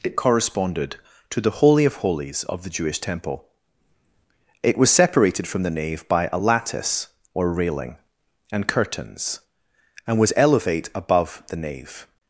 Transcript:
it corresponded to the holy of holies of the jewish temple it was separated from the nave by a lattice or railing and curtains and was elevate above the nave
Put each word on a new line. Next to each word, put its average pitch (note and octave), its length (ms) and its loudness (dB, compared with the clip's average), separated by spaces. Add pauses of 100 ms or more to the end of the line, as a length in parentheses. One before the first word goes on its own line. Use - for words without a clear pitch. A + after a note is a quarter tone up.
it - 120 -4
corresponded F#2 800 0 (320)
to - 100 -2
the G#2+ 100 2
holy D3 340 6
of C#3 120 0
holies D2 480 -4
of F2 200 -6
the F#2 60 -8
jewish D#2 280 -4
temple D#2+ 480 -8 (1160)
it A#2+ 140 2
was B2+ 140 4
separated G#2+ 580 4
from F#2+ 140 -4
the F2+ 80 -2
nave D#2+ 380 -6
by E2+ 220 0
a F2+ 80 -4
lattice G#2 720 -2 (260)
or F2+ 180 0
railing D#2 440 -4 (540)
and G#2 180 -2
curtains - 720 -4 (680)
and A2+ 120 0
was A2 180 4
elevate G#2+ 580 2
above F2+ 540 0
the F2 80 -8
nave D2 500 -10 (240)